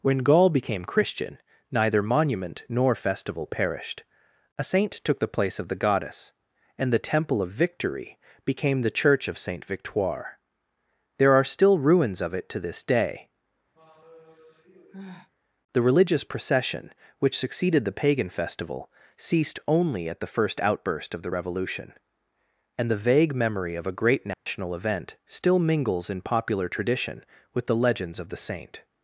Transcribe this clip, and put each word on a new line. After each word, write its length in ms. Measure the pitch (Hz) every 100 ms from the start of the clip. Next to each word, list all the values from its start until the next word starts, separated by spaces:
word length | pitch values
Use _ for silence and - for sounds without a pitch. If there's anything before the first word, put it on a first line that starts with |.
When 180 | 135 135
Gaul 300 | 127 160 185
became 340 | 147 - 98
Christian, 540 | 87 - 202 - - - _ _ _
neither 320 | 123 110 107
monument 640 | 104 131 156 104 90 - -
nor 280 | 120 127
festival 500 | 117 98 98 - 82
perished; 580 | 76 - 92 76 - - _ _ _ _ _ -
a 60 |
saint 320 | 135 190 208
took 260 | - - 139
the 80 | 113
place 320 | - 98 -
of 80 | 90
the 80 | 95
goddess, 560 | 104 98 85 - - _ _ _ _ -
and 160 | 131
the 60 | 120
temple 420 | - 156 160 117
of 80 | 90
Victory 680 | 104 175 _ 95 69 58 - _ _ -
became 380 | 131 143 135
the 80 | 113
church 360 | - 151 139 -
of 120 | 87
Saint 260 | - 90 -
Victoire. 720 | 98 - 107 92 69 - - _ _ _ _ _ _ _ -
There 160 | 139
are 100 | 135
still 360 | 131 - 196 185
ruins 420 | 135 180 123 92
of 100 | 85
it 160 | 92 -
to 100 | 104
this 240 | 87 -
day; 460 | - 120 92 - - _ _ _ _ _ _ 160 160 165 - _ - _ _ - - 190 190 175 - _ _ _ _
the 80 | 127
religious 440 | 120 147 185 151
procession 680 | - 120 - 131 - - - _ - _
which 180 | 139 -
succeeded 460 | 135 - 180 165
the 80 | 101
pagan 360 | - 143 139 92
festival 600 | - 85 - 82 65 - _ _ _
ceased 440 | - 170 151 - -
only 400 | 165 175 104 82
at 100 | 85
the 80 | 92
first 320 | - 104 -
outburst 560 | 101 95 - 78 -
of 80 | 85
the 80 | 90
Revolution; 640 | 90 87 90 92 - - - _ _ _ _ _ _ _ -
and 120 | 120
the 140 | 104
vague 320 | 110 139 165 127
memory 400 | 113 101 87 85
of 100 | 87
a 120 | 92
great 260 | 110 131
national 500 | 104 92 - - 90
event 440 | 87 107 95 - - _
still 300 | - 180 185
mingles 500 | 165 156 120 87 90
in 140 | 95
popular 480 | - 117 - 101 90
tradition 520 | - 104 127 - - _ _ _
with 140 | 123 -
the 100 | 117
legends 420 | 123 117 87 85
of 120 | 85
the 80 | -
saint. 440 | - 90 - - _ _